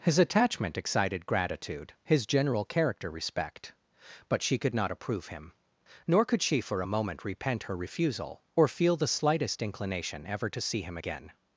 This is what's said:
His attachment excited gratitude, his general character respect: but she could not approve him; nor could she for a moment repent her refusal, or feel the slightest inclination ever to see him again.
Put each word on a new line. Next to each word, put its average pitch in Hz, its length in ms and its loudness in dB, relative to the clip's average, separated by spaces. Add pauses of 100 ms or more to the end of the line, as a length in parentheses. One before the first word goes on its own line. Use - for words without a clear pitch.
His 151 140 4
attachment 175 600 4
excited 95 500 0
gratitude, 80 640 -2 (120)
his 143 200 4
general 135 400 2
character 127 460 0
respect: - 640 -6 (560)
but - 140 0
she 131 140 0
could 117 180 0
not 101 180 0
approve 101 340 -4
him; 80 260 -14 (540)
nor 185 180 6
could - 160 2
she 139 200 2
for 95 200 -4
a 90 60 -2
moment 101 400 -2
repent 110 400 -4
her 92 140 -6
refusal, 92 640 -4 (140)
or 156 120 8
feel 170 300 2
the 143 100 0
slightest 151 540 0
inclination 95 640 -4
ever 104 240 -4
to - 100 -6
see 110 220 -2
him 85 160 -8
again. 80 360 -8 (260)